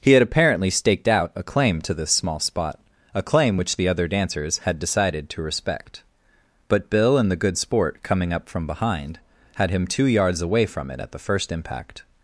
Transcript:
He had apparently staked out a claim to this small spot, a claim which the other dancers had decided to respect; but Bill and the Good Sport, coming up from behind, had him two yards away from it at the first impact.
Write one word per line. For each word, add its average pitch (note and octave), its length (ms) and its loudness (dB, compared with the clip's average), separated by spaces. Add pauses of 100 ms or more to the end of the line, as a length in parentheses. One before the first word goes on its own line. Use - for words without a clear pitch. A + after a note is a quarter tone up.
He C3+ 120 6
had B2+ 100 8
apparently A2+ 480 2
staked - 360 2
out G2 280 2
a F#2 80 -8
claim A2+ 400 0
to - 100 -4
this D#2 180 -4
small D#2 280 -2
spot, - 400 -4 (340)
a G2 80 -2
claim C3 360 2
which F2+ 200 -2
the F2+ 120 0
other F2 200 0
dancers E2 520 -4
had E2 200 -4
decided E2 500 -2
to - 120 -8
respect; - 640 -8 (680)
but G2+ 200 2
Bill A#2 280 4
and G#2+ 120 4
the F#2 60 2
Good F#2 220 0
Sport, - 440 -2
coming F2+ 300 0
up E2+ 160 -4
from E2 180 -6
behind, D#2 540 -6 (360)
had F#2+ 140 0
him F2+ 160 0
two C3+ 200 0
yards F#2+ 340 2
away G2+ 260 2
from C#2 240 -8
it B1+ 120 -10
at - 100 -12
the E2 60 -14
first - 340 -4
impact. C#2+ 520 -10 (200)